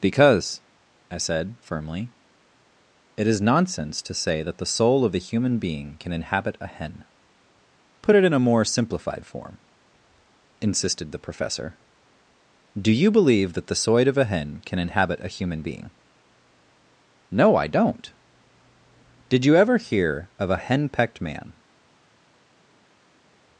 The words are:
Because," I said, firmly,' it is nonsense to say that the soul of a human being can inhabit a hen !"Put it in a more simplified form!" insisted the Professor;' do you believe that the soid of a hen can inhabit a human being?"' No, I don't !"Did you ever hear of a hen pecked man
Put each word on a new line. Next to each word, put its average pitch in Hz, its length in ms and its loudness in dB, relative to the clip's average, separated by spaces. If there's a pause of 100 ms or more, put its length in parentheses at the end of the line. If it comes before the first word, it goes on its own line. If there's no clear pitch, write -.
Because," 117 600 4 (500)
I 90 80 -10
said, 85 420 -4
firmly,' 82 500 -8 (1040)
it 107 100 0
is 110 120 2
nonsense 110 600 0
to - 140 -10
say 80 260 -2
that 80 160 -8
the 90 80 -8
soul 123 400 2
of 95 80 0
a 92 60 -2
human 120 400 -2
being 73 400 -6
can 87 120 -10
inhabit 98 480 -4
a 92 60 -12
hen 85 400 -12 (960)
!"Put 214 140 4
it 202 100 6
in 170 100 2
a 139 60 2
more 117 240 4
simplified - 640 -4
form!" - 320 -14 (1000)
insisted 92 500 -4
the 76 80 -12
Professor;' - 580 -8 (1040)
do 107 120 4
you 170 180 4
believe 117 440 4
that 85 120 -6
the 98 80 -4
soid 120 320 4
of 135 100 2
a 135 80 4
hen 78 400 -4
can 92 140 -6
inhabit 87 400 0
a - 160 -12
human 82 280 -6
being?"' - 280 -10 (1400)
No, 147 260 4
I 76 100 0
don't 165 460 -2 (1160)
!"Did 127 160 2
you 151 120 6
ever 220 220 4
hear 85 600 -2
of 98 100 -2
a 90 100 0
hen 139 320 -2
pecked - 300 -2
man - 340 -12 (2000)